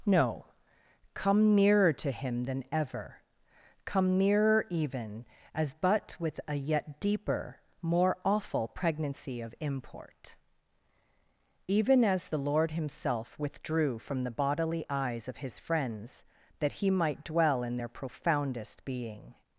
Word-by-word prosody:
no; 175 - +3 0.7
come 210 +2 +5
nearer 200 -3 +7
to 140 0 -2
him 125 -1 -3
than 135 0 -3
ever; 155 -4 -3 0.7
come 185 -1 +2
nearer, 210 +3 +5
even 125 -9 -4 0.3
as 155 -3 -1
but 185 +7 +1
with 160 -2 -3
a 150 - -2
yet 150 +1 -2
deeper, 210 +1 -2 0.2
more 175 +2 +3
awful 200 - 0
pregnancy 145 -5 -3
of 115 0 -9
import 140 -5 -8 1.4
even 240 +5 +6
as 190 -4 +2
the 155 - -2
Lord 150 +3 +1
himself 145 -7 -3
withdrew 150 -2 -1
from 130 +2 -4
the - - -2
bodily 155 +6 -1
eyes 130 -4 -2
of 125 - -8
his 130 -4 -5
friends, 125 -8 -3 0.3
that 145 -2 0
he 200 - 0
might 165 -7 +1
dwell 155 -6 +2
in 120 0 -3
their 120 -1 -4
profoundest 135 -2 -3
being. 120 -5 -7
150 Hz, 130 wpm, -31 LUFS, 130-180 Hz, 1.4 s, nearer